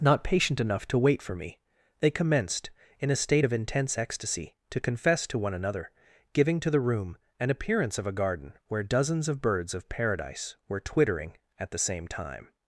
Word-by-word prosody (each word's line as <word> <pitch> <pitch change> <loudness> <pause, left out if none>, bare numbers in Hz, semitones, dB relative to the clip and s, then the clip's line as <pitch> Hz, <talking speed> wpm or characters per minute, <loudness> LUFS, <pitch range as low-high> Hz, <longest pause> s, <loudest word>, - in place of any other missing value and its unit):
Not 150 +1 +6
patient 170 -7 +3
enough 105 -5 -1
to 130 - +2
wait 140 +2 +5
for 100 - -7
me, 90 - -10 0.4
they 150 - +6
commenced 150 - +1 0.3
in 140 - +1
a - - +4
state 145 +2 +4
of 135 - +4
intense 120 +3 0
ecstasy 115 0 -3
to - - -2
confess 125 +7 +2
to - - -2
one 100 -3 -2
another, 95 +2 -4 0.4
giving 165 +3 +4
to 160 0 0
the 150 - +5
room 110 -9 -1 0.2
an 125 - 0
appearance 140 - +1
of 105 - -4
a 100 - -2
garden 90 -8 -2
where 110 -1 -2
dozens 140 +9 +1
of 145 -3 -2
birds 95 -8 0
of 90 -1 -8
paradise 95 - -3
were 100 0 -3
twittering 90 - +1 0.2
at - - -7
the - - -6
same 85 -3 0
time. - - -9
120 Hz, 195 wpm, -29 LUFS, 100-145 Hz, 0.4 s, Not